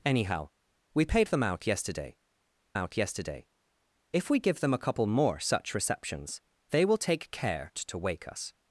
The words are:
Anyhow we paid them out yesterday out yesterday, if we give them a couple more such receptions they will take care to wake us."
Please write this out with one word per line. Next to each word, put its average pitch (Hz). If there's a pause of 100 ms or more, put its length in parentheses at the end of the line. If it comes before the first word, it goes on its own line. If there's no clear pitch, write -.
Anyhow 98 (440)
we 156
paid 220
them 147
out 95
yesterday 82 (540)
out 90
yesterday, 82 (640)
if 180
we 285
give 185
them 135
a 120
couple 123
more 110
such -
receptions - (280)
they 170
will 214
take -
care 80
to -
wake 87
us." - (180)